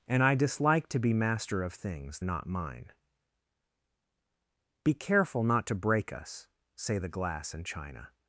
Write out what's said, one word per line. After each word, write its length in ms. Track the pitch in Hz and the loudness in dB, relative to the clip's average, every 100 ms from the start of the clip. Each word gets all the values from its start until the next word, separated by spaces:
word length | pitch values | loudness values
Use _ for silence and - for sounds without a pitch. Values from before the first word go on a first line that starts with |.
| - | 0
And 160 | 127 | 4
I 120 | 131 | 4
dislike 540 | 135 139 - 147 160 - | 4 2 2 4 4 2
to 100 | 131 | 2
be 140 | 117 | 2
master 500 | 113 113 110 - 98 | 4 2 0 -2 -2
of 100 | 90 | -2
things 460 | - 101 80 69 73 | -4 -6 -6 -8 -6
not 240 | 90 85 - | -2 -2 -2
mine. 460 | 92 78 60 - _ _ _ _ _ _ _ _ _ _ _ _ _ _ _ _ _ _ _ | -4 -4 -10 -16 _ _ _ _ _ _ _ _ _ _ _ _ _ _ _ _ _ _ _
'Be 100 | - | 0
careful 480 | 147 - 202 180 123 | 0 2 4 4 2
not 240 | 113 117 - | 2 2 2
to 80 | |
break 380 | 104 107 110 - | 0 2 2 0
us,' 360 | 64 - - - _ _ | -10 -12 -16 -18 _ _
say 240 | - - 101 | -10 -4 -2
the 100 | 90 | -2
glass 460 | 95 90 78 - | -4 -4 -4 -8
and 120 | 80 85 | -10 -8
china. 440 | 82 71 62 - _ | -10 -12 -14 -18 _